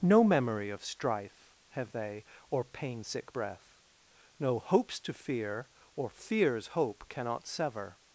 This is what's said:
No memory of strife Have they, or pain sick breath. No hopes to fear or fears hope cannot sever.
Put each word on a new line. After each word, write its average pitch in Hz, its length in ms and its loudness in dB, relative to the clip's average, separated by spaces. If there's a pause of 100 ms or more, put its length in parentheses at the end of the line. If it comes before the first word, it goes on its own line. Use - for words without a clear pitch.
No 202 220 8
memory 120 460 4
of 101 140 -8
strife 104 640 -4 (220)
Have 123 240 -6
they, 107 320 -6 (260)
or 131 140 0
pain 120 400 -8
sick - 320 -8
breath. 101 440 -8 (600)
No 127 220 0
hopes - 400 2
to - 140 -8
fear 113 560 -4 (260)
or 127 140 -4
fears 147 580 0
hope 139 400 -2
cannot 120 400 -6
sever. 110 500 -6 (160)